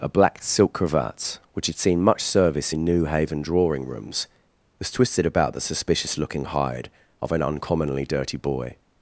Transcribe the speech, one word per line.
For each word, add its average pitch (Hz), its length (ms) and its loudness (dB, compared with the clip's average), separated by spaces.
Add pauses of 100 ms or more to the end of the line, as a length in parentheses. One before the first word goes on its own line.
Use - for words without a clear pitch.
A 71 60 -4
black - 320 4
silk - 320 2
cravat 76 640 -2 (160)
which - 140 -6
had - 100 -6
seen 87 240 2
much 104 200 4
service 82 520 2
in 80 140 -2
New 85 220 4
Haven 76 360 0
drawing 80 420 0
rooms, 55 440 -8 (500)
was - 140 -8
twisted 107 340 2
about 76 280 2
the 65 60 -8
suspicious - 560 -2
looking 73 280 -4
hide 67 460 -4 (300)
of - 120 -4
an 80 100 0
uncommonly 73 640 -2
dirty 67 320 -4
boy. 65 400 -4 (260)